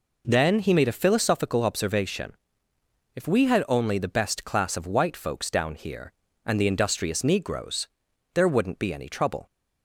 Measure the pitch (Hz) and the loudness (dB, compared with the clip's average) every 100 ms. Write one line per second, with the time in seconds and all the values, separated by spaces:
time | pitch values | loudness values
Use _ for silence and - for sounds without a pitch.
0 | _ _ - 120 151 214 196 175 127 - | _ _ 2 4 4 2 2 4 2 2
1 | 180 226 - 175 151 120 113 - 101 104 | 2 2 2 0 0 0 0 -2 -2 0
2 | 95 - 53 _ _ _ _ _ _ _ | -2 -6 -10 _ _ _ _ _ _ _
3 | _ - 147 220 269 240 - 123 113 101 | _ -10 0 2 4 2 2 0 2 0
4 | 92 117 104 - - 110 92 90 87 104 | 0 -2 -2 -6 -4 -2 -2 -4 -2 -2
5 | 170 - - 69 - 92 80 78 - 62 | -2 -4 -8 -6 -2 -2 -2 -8 -12 -12
6 | - _ _ _ - 110 101 95 104 - | -14 _ _ _ -2 2 2 2 0 0
7 | 87 80 131 180 - 67 - - - _ | -2 0 0 0 -2 -8 -6 -8 -8 _
8 | _ _ _ - 185 127 92 - 107 73 | _ _ _ 0 2 2 0 -4 -4 -4
9 | 67 - 147 - - _ _ _ | -8 -4 -4 -4 -12 _ _ _